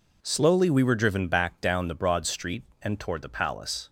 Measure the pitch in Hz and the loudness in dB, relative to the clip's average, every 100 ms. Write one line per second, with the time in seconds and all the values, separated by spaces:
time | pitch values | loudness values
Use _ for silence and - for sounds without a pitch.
0 | _ _ - - 156 185 185 135 127 113 | _ _ -8 2 2 4 4 4 4 4
1 | 113 98 90 87 87 _ 92 90 87 78 | 2 0 0 0 0 _ -2 0 -2 -2
2 | 92 85 82 - 90 87 - _ 104 104 | 0 0 -2 -6 -6 -8 -10 _ -6 -6
3 | - 82 69 - 82 53 - - - | -6 -8 -8 -4 -4 -4 -10 -10 -10